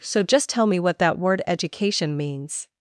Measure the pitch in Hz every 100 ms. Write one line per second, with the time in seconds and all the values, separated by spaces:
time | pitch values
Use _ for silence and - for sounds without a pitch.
0 | - 214 185 269 - 233 220 180 175 170
1 | 170 160 180 190 - 175 165 - 208 -
2 | 156 147 147 139 143 - - _ _